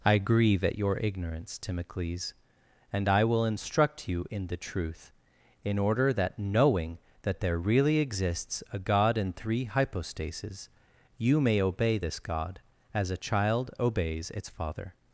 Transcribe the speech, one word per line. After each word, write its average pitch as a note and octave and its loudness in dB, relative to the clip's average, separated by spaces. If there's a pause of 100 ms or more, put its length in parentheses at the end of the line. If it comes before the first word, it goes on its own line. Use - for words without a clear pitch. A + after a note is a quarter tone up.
I G#2+ 6
grieve G#2 4
at - 0
your G2+ 0
ignorance, E2+ -4
Timocles, F2 -6 (580)
and G2 0
I G2 6
will A2+ 2
instruct - 0
you F2 -2
in F#2+ -4
the F2 -4
truth, - -6 (520)
in G2+ -2
order A2 2
that G2 -2
knowing G2 2 (260)
that G2 -2
there E2+ 0
really C3+ 2
exists F#2+ -4 (100)
a G#2 -6
God G#2 2
in F#2+ 0
three A2+ -4
hypostases, F#2+ -4 (480)
you C3 4
may A2 4
obey G#2+ 2
this E2+ -4
God E2+ -4 (340)
as G2 0
a F#2 -2
child A2 0
obeys E2+ 0
its - -8
father." F2 -8 (200)